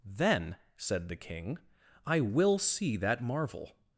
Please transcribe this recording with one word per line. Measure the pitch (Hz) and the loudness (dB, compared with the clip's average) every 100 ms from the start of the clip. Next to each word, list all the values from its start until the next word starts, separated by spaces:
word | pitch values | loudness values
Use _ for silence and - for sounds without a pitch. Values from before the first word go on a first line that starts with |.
"Then," | 98 98 190 139 82 90 _ _ | -12 2 4 4 0 -8 _ _
said | - 92 85 | -2 -2 -2
the | |
king, | 85 - 82 87 170 _ _ _ - | -10 -8 -8 -6 -8 _ _ _ -14
"I | - 160 | -2 0
will | 110 123 196 196 | 2 4 4 4
see | - - 185 104 | 0 0 -2 0
that | 98 120 | 0 0
marvel." | 120 143 143 - - _ _ | -2 -2 -4 -6 -12 _ _